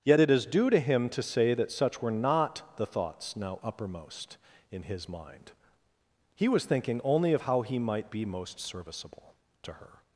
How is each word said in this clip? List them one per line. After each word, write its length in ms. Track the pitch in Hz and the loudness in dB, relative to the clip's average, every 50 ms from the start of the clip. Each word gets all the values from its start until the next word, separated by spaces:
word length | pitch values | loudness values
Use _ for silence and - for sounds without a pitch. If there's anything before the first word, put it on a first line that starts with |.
| _ | _
Yet 180 | 139 147 151 | 8 8 8
it 120 | 160 143 | 10 8
is 140 | 139 127 117 | 6 4 4
due 240 | 123 123 190 240 269 | 2 2 2 4 4
to 100 | 247 170 | 4 2
him 300 | 123 143 135 120 120 120 | 4 2 2 2 2 0
to 120 | - - | -2 -4
say 320 | 120 - - 123 113 120 120 | -6 -2 2 2 4 4 4
that 180 | 117 113 - | 2 0 -4
such 300 | - - 139 123 - - | 0 0 0 0 0 -2
were 100 | - 117 | -4 -4
not 680 | 110 110 120 135 156 165 156 - - - - - - | -2 0 0 2 2 2 2 0 -4 -14 -18 -16 -6
the 80 | - - | -6 -6
thoughts 500 | - - 110 90 80 - - - - - | -4 -2 -4 -4 -4 -8 -12 -14 -12 -10
now 240 | 107 101 95 92 - - | -8 -8 -8 -8 -8 -8
uppermost 720 | 113 - - 110 95 90 85 78 - - - - _ - _ _ - - - _ _ | -10 -8 -8 -10 -8 -8 -10 -12 -16 -16 -16 -16 _ -18 _ _ -20 -20 -20 _ _
in 120 | - 92 82 | -12 -12 -8
his 260 | - 101 90 85 - | -8 -8 -8 -8 -12
mind. 420 | 87 82 78 71 - - - - - _ _ _ _ _ _ _ _ _ _ _ _ _ _ _ _ | -12 -12 -12 -16 -18 -20 -20 -20 -20 _ _ _ _ _ _ _ _ _ _ _ _ _ _ _ _
He 120 | - 196 | -2 0
was 180 | 254 254 170 - | 2 2 2 2
thinking 360 | - 156 131 - - 117 120 - | 0 -2 -2 0 -2 -4 -2 0
only 300 | 135 143 160 175 170 156 | 2 2 2 4 4 2
of 100 | 135 | 2
how 220 | - 135 127 127 113 | 2 0 0 0 0
he 160 | 110 127 123 | 0 -2 -2
might 320 | 120 113 107 107 107 - | 0 0 -2 -2 -4 -6
be 140 | - 110 110 | -6 -6 -4
most 340 | 101 92 92 90 - - - | -4 -6 -8 -8 -10 -12 -12
serviceable 760 | - - - 92 85 82 82 - - 80 - - - - _ _ _ _ _ _ - | -12 -10 -10 -12 -12 -12 -14 -14 -14 -16 -18 -20 -20 -20 _ _ _ _ _ _ -14
to 100 | - - | -14 -14
her. 300 | - - - - - _ _ _ | -14 -18 -20 -20 -20 _ _ _